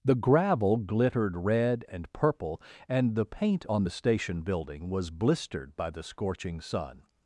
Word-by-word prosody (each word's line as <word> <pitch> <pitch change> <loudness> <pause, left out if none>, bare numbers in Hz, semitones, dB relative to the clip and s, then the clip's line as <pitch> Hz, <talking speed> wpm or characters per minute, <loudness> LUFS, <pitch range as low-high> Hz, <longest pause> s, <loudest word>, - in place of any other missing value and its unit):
The 135 -1 +5
gravel 125 - +5
glittered 110 -2 +1
red 115 +5 +2
and 85 -3 -11
purple, 145 - 0 0.3
and 130 -3 +2
the 110 0 +1
paint 205 - -1
on 105 -2 +2
the 95 - +1
station 95 -4 0
building 85 -2 -5
was 95 -3 -2
blistered 70 -3 -1
by 80 - -4
the 80 0 -11
scorching 90 -3 -6
sun. - - -6
105 Hz, 155 wpm, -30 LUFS, 85-120 Hz, 0.3 s, The